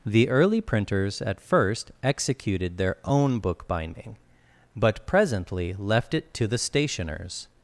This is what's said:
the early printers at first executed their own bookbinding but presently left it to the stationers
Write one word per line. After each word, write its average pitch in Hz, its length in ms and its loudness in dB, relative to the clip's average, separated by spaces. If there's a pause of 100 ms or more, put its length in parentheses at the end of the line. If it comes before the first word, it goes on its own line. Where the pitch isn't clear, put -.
the 110 240 6
early 185 320 4
printers 101 600 -2
at - 180 -4
first 110 520 0 (100)
executed 95 760 -2
their 92 180 0 (100)
own 139 340 2
bookbinding 87 800 -6 (580)
but 110 320 0
presently 95 720 0
left 107 360 0
it - 200 -4
to 110 140 0
the 113 80 0
stationers 90 920 -4 (160)